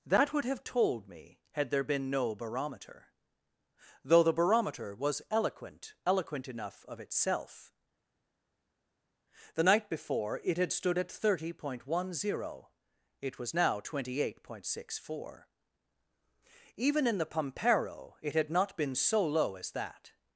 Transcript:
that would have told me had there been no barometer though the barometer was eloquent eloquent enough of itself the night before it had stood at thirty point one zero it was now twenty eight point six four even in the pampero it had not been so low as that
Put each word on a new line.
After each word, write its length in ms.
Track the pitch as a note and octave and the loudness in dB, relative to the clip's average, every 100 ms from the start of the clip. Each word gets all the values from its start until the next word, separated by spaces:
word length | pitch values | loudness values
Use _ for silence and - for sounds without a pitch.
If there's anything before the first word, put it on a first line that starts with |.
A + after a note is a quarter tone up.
that 280 | - G3 C#4+ | 4 4 4
would 120 | D4+ | 2
have 180 | B3 C4+ | 0 -4
told 440 | - B3 G3+ A#2+ G2+ | -2 4 4 2 -6
me 320 | E2+ D2 - _ | -16 -16 -20 _
had 180 | - C3+ | -4 0
there 140 | C#3 | 0
been 260 | C3+ C#3 C3+ | 2 0 0
no 240 | C3+ A#2+ | 0 0
barometer 760 | G#2 A2+ A#2+ D3 B2 - - - _ _ _ _ _ _ _ - - | -2 -4 -2 -4 -6 -14 -18 -20 _ _ _ _ _ _ _ -20 -20
though 200 | C3 E3 | 6 8
the 100 | E3 | 8
barometer 640 | D#3+ F3 A3+ F#3 - G#2+ | 4 4 4 2 -4 -10
was 260 | G2+ C#3+ C#3+ - | -2 -2 -2 -2
eloquent 640 | A3 F3 - G#2 D#2 - - - | 0 0 -4 -14 -12 -20 -4 0
eloquent 400 | F#3+ - C#3+ B2+ | 0 0 -6 -6
enough 360 | A#2 G2+ - - | -8 -8 -10 -14
of 120 | A2+ | -12
itself 720 | G#2 - F#3 F#3 - - - _ _ _ _ _ _ _ _ _ _ _ _ _ _ _ _ - - | -6 -2 0 -2 -4 -16 -20 _ _ _ _ _ _ _ _ _ _ _ _ _ _ _ _ -20 -8
the 100 | - | 2
night 260 | F3 G#3+ - | 4 4 2
before 500 | D#3 - B2+ G#2 C3 | -8 -2 -2 -2 -2
it 140 | G3 E3 | -2 0
had 140 | F3+ | 0
stood 260 | - F3+ F3 | 0 0 0
at 140 | F3+ | -2
thirty 420 | - G#3+ E3 E3 | -2 0 0 -2
point 320 | E3+ D3 B2 C3 | -6 -6 -6 -4
one 280 | E3+ F#3 | -2 -2
zero 560 | E3+ G#3 D#3 F#2+ C#2 - _ _ _ _ _ | -4 -2 -2 -4 -8 -16 _ _ _ _ _
it 160 | C#3 - | -8 -6
was 160 | A#2+ | -4
now 260 | E3 D#3+ G#2+ | 2 2 2
twenty 340 | - D3 B2+ | -4 -6 -4
eight 280 | C3 B2+ - | -2 -2 -4
point 240 | - A2 - | -14 -12 -8
six 320 | A2 F#2+ - | -8 -8 -12
four 500 | - D#3 - D#2 - _ _ _ _ _ _ _ _ _ _ - - - | -8 -8 -8 -14 -20 _ _ _ _ _ _ _ _ _ _ -20 -20 -2
even 300 | C4+ D4 C4 | 0 2 2
in 140 | G3+ | 2
the 80 | D#3 | 0
pampero 880 | D#3+ C#3 - A3+ G3 G#2 D#2+ C2+ - | 0 -2 0 2 2 0 -8 -14 -8
it 140 | D3+ | -2
had 140 | D3+ C3 | 0 2
not 280 | F3 G3 - | 2 0 0
been 180 | C#3+ | -2
so 320 | B2+ - A3 E3+ | 0 2 2 2
low 300 | D#3 B2 F#2 | 2 0 -2
as 160 | - | -8
that 400 | B2+ G#2 - - _ _ | -6 -8 -10 -20 _ _